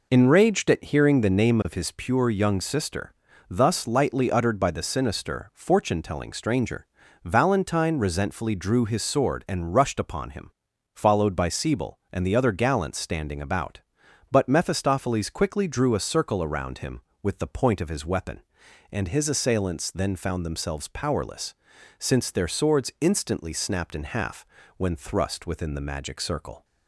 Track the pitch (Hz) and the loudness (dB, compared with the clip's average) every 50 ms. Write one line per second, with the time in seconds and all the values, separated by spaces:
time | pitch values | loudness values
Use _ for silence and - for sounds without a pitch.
0 | _ _ 131 127 123 127 151 190 214 233 196 - - - 143 - - - - 147 | _ _ 6 6 8 8 8 8 6 6 4 0 2 2 2 2 0 0 4 4
1 | 147 147 143 135 107 98 92 98 110 120 120 113 98 87 - 95 80 - - - | 6 6 6 6 4 4 4 6 6 6 4 4 2 0 -4 -4 -6 -6 -8 -8
2 | - - 127 131 123 120 110 92 104 104 101 95 - - - 147 - - - - | -4 0 0 2 2 2 2 2 2 2 2 0 -2 -2 -4 -4 -4 -4 -8 -8
3 | - - _ _ _ _ - - _ _ 92 90 127 165 180 - - 120 113 131 | -10 -10 _ _ _ _ -20 -20 _ _ 2 2 4 4 4 0 -4 0 0 2
4 | 147 - - 135 131 - - 120 117 120 110 95 95 90 80 82 78 - - 131 | 2 2 2 0 0 2 2 2 2 2 0 2 0 0 0 -4 -6 -4 -2 0
5 | 131 117 92 - - - 67 60 - - _ - - - 175 196 - - 98 82 | 0 0 -2 -4 -6 -6 -8 -8 -10 -16 _ -16 0 2 2 2 2 0 -4 -4
6 | 76 - 80 69 60 55 - - - 107 120 131 117 - - - - _ _ _ | -4 -6 -8 -8 -8 -10 -12 -6 -2 0 0 0 0 -2 -4 -12 -12 _ _ _
7 | _ - _ _ - 90 107 117 143 185 196 196 185 - 165 165 160 165 160 139 | _ -20 _ _ -6 2 4 4 4 6 4 2 0 0 0 0 0 0 0 0
8 | 104 95 82 95 101 95 - - 113 113 107 90 - 95 113 123 120 101 113 101 | 0 0 0 0 -2 -2 -4 -6 -4 -4 -4 -2 0 2 2 2 2 0 -2 -4
9 | - - - 147 127 92 67 62 - - 98 90 85 85 90 123 139 - - - | -4 -2 0 0 0 0 -2 -4 -6 -6 -4 -4 -4 2 2 2 2 2 0 -4
10 | 92 - - 78 62 60 69 76 - - _ _ _ _ _ _ _ _ _ - | -6 -4 -6 -8 -8 -8 -12 -14 -16 -16 _ _ _ _ _ _ _ _ _ 2
11 | - 107 104 104 104 104 90 95 90 82 - - - 160 147 95 69 50 - _ | 4 4 6 6 4 2 2 0 -2 0 -2 -2 0 -2 0 -2 -2 -8 -10 _
12 | _ _ - 92 90 92 101 123 131 127 98 85 113 131 139 113 80 65 - - | _ _ -4 -2 0 2 2 2 2 2 0 2 0 0 2 0 -2 -4 -6 -10
13 | - - 92 80 78 71 71 71 71 69 92 85 71 - _ - _ _ _ _ | -6 -6 -4 -4 -4 -6 -8 -8 -6 -4 -4 -4 -4 -6 _ -20 _ _ _ _
14 | _ _ - _ _ _ - 135 - - 131 - - - 165 - - 143 135 135 | _ _ -20 _ _ _ 4 4 4 6 2 2 2 2 -4 -2 0 0 0 0
15 | - 123 117 110 101 - _ - 196 196 - 202 202 170 131 123 131 127 113 95 | 0 -2 -2 -2 -2 -4 _ -2 -2 0 0 -2 -2 -2 0 2 2 2 2 2
16 | - - - 160 156 - 110 95 82 76 73 71 65 64 64 - - 67 62 58 | 0 0 0 -2 0 0 -2 -2 -2 -2 -4 -4 -6 -6 -8 -10 -10 -10 -10 -12
17 | _ _ _ _ - 101 - _ - 73 _ - - 123 104 - 87 76 82 73 | _ _ _ _ -4 -4 -2 _ -8 -8 _ 0 2 2 2 0 -4 -6 -6 -8
18 | 76 82 92 90 - - 64 - _ _ _ _ - - - - _ _ - 101 | -4 -4 -4 -4 -4 -6 -12 -12 _ _ _ _ -20 -20 -20 -20 _ _ -4 -4
19 | 98 85 87 147 147 151 139 - - 135 117 107 98 92 85 - - - - 82 | -4 0 -2 -2 -2 0 -4 -2 0 0 2 2 0 -2 -4 -4 -8 -8 -4 -2
20 | 95 98 95 87 - 98 92 92 85 82 80 - - 90 78 76 - - _ - | -2 -2 -2 -4 -4 -4 -4 -4 -4 -6 -6 -6 -6 -6 -6 -6 -8 -12 _ -6
21 | - 151 139 90 65 50 - - - - - _ _ _ _ - - - _ _ | -4 -2 -2 -2 -4 -6 -8 -12 -12 -12 -12 _ _ _ _ -20 -20 -20 _ _
22 | - - 135 123 - - - 104 90 85 - - 147 156 156 139 123 - _ _ | -2 0 2 2 0 0 -2 -2 -2 -2 -2 0 0 2 2 2 0 -4 _ _
23 | 143 175 202 - - - 107 - - 82 76 - - - 101 90 82 _ - 78 | 0 2 2 0 -2 -4 -6 -4 -4 -8 -6 -6 -4 -2 -2 -2 -4 _ -6 -8
24 | 73 - - 120 85 57 - - - _ _ - - - _ _ 95 90 85 - | -8 -6 -4 -4 -4 -6 -8 -12 -20 _ _ -20 -20 -20 _ _ -2 -2 -2 -4
25 | - - - 98 76 - - - - 85 80 - 87 78 71 71 71 71 71 69 | -6 -2 0 0 0 0 -4 -10 -6 -8 -6 -4 -4 -6 -4 -4 -6 -6 -6 -8
26 | 65 65 65 - - - 85 71 _ - 55 - _ _ _ _ _ | -8 -10 -10 -8 -6 -6 -6 -6 _ -12 -16 -16 _ _ _ _ _